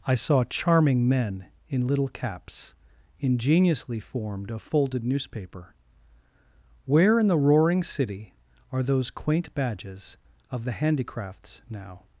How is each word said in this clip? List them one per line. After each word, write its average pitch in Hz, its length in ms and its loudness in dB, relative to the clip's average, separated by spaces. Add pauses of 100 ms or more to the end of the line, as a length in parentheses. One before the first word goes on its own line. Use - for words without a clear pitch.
I 131 120 2
saw 131 280 2
charming 139 640 2
men 110 380 0 (240)
in 127 160 -2
little 139 220 0
caps - 680 -10 (460)
ingeniously 135 800 2
formed 104 500 -6
of 113 140 -6
folded 131 400 0
newspaper 113 720 -6 (1080)
where 185 340 4
in 220 80 4
the 180 100 4
roaring 156 460 4
city 104 500 -4 (380)
are 131 100 -2
those 131 300 0
quaint - 420 -2
badges 104 640 -6 (320)
of 120 140 -6
the 123 80 -4
handicrafts 120 960 -4
now? 98 320 -12 (180)